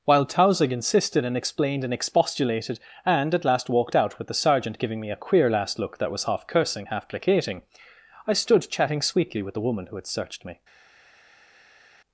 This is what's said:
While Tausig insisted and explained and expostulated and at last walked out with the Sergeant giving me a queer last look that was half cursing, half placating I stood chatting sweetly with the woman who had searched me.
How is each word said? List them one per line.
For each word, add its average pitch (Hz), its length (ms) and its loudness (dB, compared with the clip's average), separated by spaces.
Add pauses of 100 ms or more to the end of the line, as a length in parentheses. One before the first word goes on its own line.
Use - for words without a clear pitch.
While 143 200 6
Tausig 180 460 4
insisted 131 540 0
and 123 120 -2
explained 139 460 -2
and 123 100 -2
expostulated 120 840 0 (260)
and 156 300 2
at 170 100 -2
last 127 240 0
walked 120 260 2
out 113 220 2
with 113 100 -10
the 113 60 -8
Sergeant 123 460 0
giving 110 200 -4
me 107 120 -8
a 101 40 -4
queer 151 340 2
last 101 280 -2
look 101 220 -6
that 76 120 -2
was 98 120 -6
half - 240 -4
cursing, 123 400 -2
half 101 240 -8
placating 120 540 -2 (640)
I 214 80 0
stood - 360 2
chatting 147 320 -2
sweetly - 420 -2
with 98 140 -8
the 107 60 -2
woman 107 260 -2
who 107 100 -12
had 92 120 -10
searched - 360 -8
me. 90 160 -14 (1500)